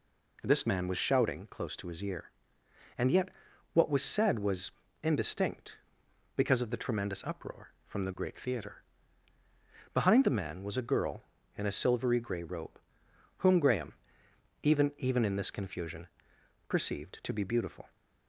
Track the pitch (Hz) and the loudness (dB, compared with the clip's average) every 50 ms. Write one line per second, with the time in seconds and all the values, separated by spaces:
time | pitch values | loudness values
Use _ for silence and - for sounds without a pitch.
0 | _ _ _ _ _ _ _ - - 104 143 - - 120 98 90 90 90 92 - | _ _ _ _ _ _ _ -8 2 2 2 4 4 0 0 0 0 -2 -2 -2
1 | - - 139 131 120 87 73 80 98 - - - 90 78 - - - 87 85 82 | 0 2 2 2 2 0 -2 -8 -10 -14 -8 -8 -6 -6 -6 -8 -8 -8 -6 -6
2 | 101 101 92 82 - - _ _ _ _ _ _ _ _ _ - - - - - | -4 -4 -4 -6 -8 -12 _ _ _ _ _ _ _ _ _ -20 -20 -16 -4 0
3 | 123 131 147 190 185 - - - - - - _ _ _ _ - - - 147 135 | 0 2 2 2 0 0 -10 -20 -20 -20 -20 _ _ _ _ 2 4 4 2 0
4 | - - - - 220 208 135 107 101 101 98 90 - - _ _ _ _ _ _ | 0 0 0 2 2 2 0 0 0 -2 -2 -2 -4 -8 _ _ _ _ _ _
5 | - 156 160 123 107 - - - 190 131 - - _ - - - _ _ _ _ | -2 0 0 0 0 -2 0 0 0 -2 -2 -6 _ -18 -18 -18 _ _ _ _
6 | _ _ _ _ _ _ _ - 135 - 135 117 123 107 120 120 - - 113 104 | _ _ _ _ _ _ _ 0 2 2 2 2 2 -2 -4 -4 -2 -2 -2 -2
7 | 101 104 - - - 143 165 _ - - - - - - _ _ _ _ - 101 | -2 -2 -4 -6 -6 -8 -8 _ -8 -10 -10 -10 -16 -20 _ _ _ _ -4 -2
8 | 95 95 92 - 90 - - - - 127 127 117 - 104 - - _ _ _ _ | -2 -2 -2 -4 -6 -6 -6 -6 -6 -4 -4 -4 -6 -10 -14 -16 _ _ _ _
9 | _ _ _ _ _ - _ _ _ _ _ _ _ _ - - - - _ 131 | _ _ _ _ _ -20 _ _ _ _ _ _ _ _ -20 -20 -20 -4 _ 2
10 | 120 180 214 254 262 202 131 101 82 76 80 92 98 101 104 127 117 - 139 113 | 4 6 6 6 6 4 2 2 0 -2 -6 -6 -6 -4 -4 -4 -2 0 0 0
11 | 87 78 76 92 _ _ _ _ _ _ _ - 104 101 - - - 127 123 117 | 0 -2 -4 -6 _ _ _ _ _ _ _ -4 -2 0 0 2 2 2 2 2
12 | 127 123 120 120 117 - 95 87 85 80 90 82 80 - _ - _ _ _ _ | 2 2 0 0 0 -2 -6 -6 -4 -6 -6 -8 -8 -10 _ -20 _ _ _ _
13 | _ _ _ _ _ _ _ _ - 185 190 175 147 135 113 85 69 - - _ | _ _ _ _ _ _ _ _ 4 4 4 6 4 4 2 2 -2 -8 -12 _
14 | _ _ _ _ _ _ _ _ _ _ _ _ - 147 151 139 147 143 - - | _ _ _ _ _ _ _ _ _ _ _ _ 2 2 4 4 4 2 0 -2
15 | 135 127 123 123 113 101 98 101 95 - - - 98 90 - - 85 80 82 85 | -2 0 2 2 2 2 0 0 -2 -2 -2 -4 -6 -6 -6 -6 -6 -6 -8 -10
16 | 85 - _ _ _ _ _ _ _ _ _ _ _ _ - 165 - - - - | -12 -14 _ _ _ _ _ _ _ _ _ _ _ _ 0 0 0 0 -2 -4
17 | 76 - - - - - 113 104 101 98 113 120 98 85 - - - - _ _ | -6 -10 -14 -10 -8 -4 -2 -2 -2 0 0 0 0 -2 -8 -12 -20 -20 _ _
18 | _ _ _ _ _ | _ _ _ _ _